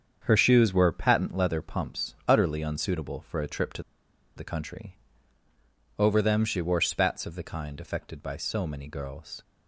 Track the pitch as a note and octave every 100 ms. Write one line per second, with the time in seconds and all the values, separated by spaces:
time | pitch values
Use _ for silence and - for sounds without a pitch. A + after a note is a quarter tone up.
0 | _ _ - A2 - B2 A2+ F#2 F2+ -
1 | - G2 F2+ F2+ F#2 D#2+ - F#2+ C#2 -
2 | - - - B2+ E2+ D2+ D#2 D2+ - E2
3 | D2 C#2 - D#2+ D2 - - - - _
4 | _ _ _ - - - - - F#2+ -
5 | _ _ _ _ _ _ _ _ _ -
6 | G#2+ G#2 G#2 G#2+ A2 F#2+ E2+ F2 - -
7 | F#2 - - E2+ - D#2+ D2+ C#2+ E2 D#2+
8 | - D2+ C#2+ C#2+ - G#2+ E2+ C#2+ C#2 C#2+
9 | C2+ C#2 - - _ _